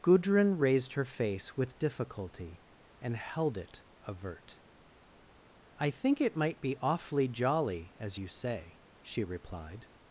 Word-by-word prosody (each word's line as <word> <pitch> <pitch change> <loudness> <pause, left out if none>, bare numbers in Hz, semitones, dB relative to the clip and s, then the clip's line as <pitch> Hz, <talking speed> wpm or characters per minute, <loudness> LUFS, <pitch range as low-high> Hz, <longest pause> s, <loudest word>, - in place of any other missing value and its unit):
Gudrun 195 +2 +7
raised 130 -3 +4
her 140 -1 0
face 115 -7 -3
with 130 -1 -2
difficulty 95 - -5 0.4
and 120 -1 -4
held 150 +2 -2
it 90 - -11 0.2
avert. 95 -4 -11 1.2
"I 145 0 +2
think 270 - +2
it 245 - +2
might 155 +1 0
be 135 0 -1
awfully 150 -4 +1
jolly, 120 - 0
as 100 -2 -6
you 95 -1 -7
say," 95 -3 -5 0.2
she - - -3
replied. 90 +3 -10
125 Hz, 130 wpm, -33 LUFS, 95-155 Hz, 1.2 s, Gudrun